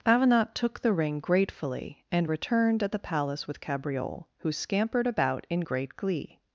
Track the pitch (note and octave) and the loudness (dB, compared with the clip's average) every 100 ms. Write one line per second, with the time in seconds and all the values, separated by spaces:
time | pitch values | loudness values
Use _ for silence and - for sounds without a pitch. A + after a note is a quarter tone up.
0 | - A#3+ C4 A#3+ - - A#3+ - A#3 F3+ | 4 4 6 6 2 -2 -4 0 0 2
1 | D3+ D3 E3 F3+ G3 - C#3+ B2+ - D3+ | 0 -2 2 2 2 -2 -6 -6 -8 -14
2 | _ F3 D#3+ D#3 - A#3 A3+ A3 G3+ G3+ | _ -2 0 -2 0 2 2 2 0 -4
3 | - D#3+ C#3+ C#3+ - C#3+ - C#3 C#3+ C3+ | -2 -2 -2 -4 -8 -8 -4 -4 -2 -4
4 | - D#2 - _ D#3+ D3+ - G3 A3 B3 | -4 -8 -14 _ -6 -4 -2 0 0 0
5 | A#3+ A3+ C3 C3 - F3 E3+ C3 C3+ - | 0 0 0 -2 -2 -4 -2 -4 -4 -4
6 | G3 E3 - - _ | -2 -2 -6 -18 _